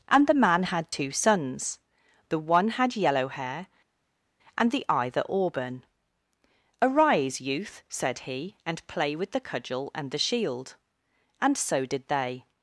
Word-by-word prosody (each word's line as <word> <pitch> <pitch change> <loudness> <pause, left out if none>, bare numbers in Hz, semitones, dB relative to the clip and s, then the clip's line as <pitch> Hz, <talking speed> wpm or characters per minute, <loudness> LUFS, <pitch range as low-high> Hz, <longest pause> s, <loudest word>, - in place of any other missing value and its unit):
And 275 +2 +7
the 315 - +7
man 185 - +5
had 170 -3 -2
two 140 -2 -3
sons; 160 - +1 0.5
the 160 - 0
one 170 +6 +4
had 250 +1 +1
yellow 140 -9 +2
hair, 135 +7 -7 0.9
and 230 +1 +4
the 280 +1 -2
either 120 +1 +1
auburn. 135 -10 -2 1.0
"Arise, 255 - +4
youth," 135 +9 -5
said 130 -2 -3
he, 140 +9 -8
"and 165 -1 -6
play 150 -3 -2
with 195 +5 -5
the 270 -1 -3
cudgel 130 0 -6
and 145 -4 -7
the 150 - -3
shield." 145 - -1 0.7
And 275 0 +3
so 130 - 0
did 135 0 -5
they. 130 -3 -2
155 Hz, 145 wpm, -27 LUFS, 130-215 Hz, 1.0 s, And